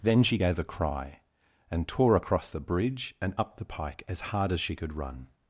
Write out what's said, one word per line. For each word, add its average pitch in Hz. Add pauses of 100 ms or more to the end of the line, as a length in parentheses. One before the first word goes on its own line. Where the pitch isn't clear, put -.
Then 113
she 117
gave 90
a 82
cry, 69 (500)
and 85
tore 120
across -
the 80
bridge 117
and 92
up -
the -
'pike -
as -
hard 98
as 87
she -
could 76
run. 65 (220)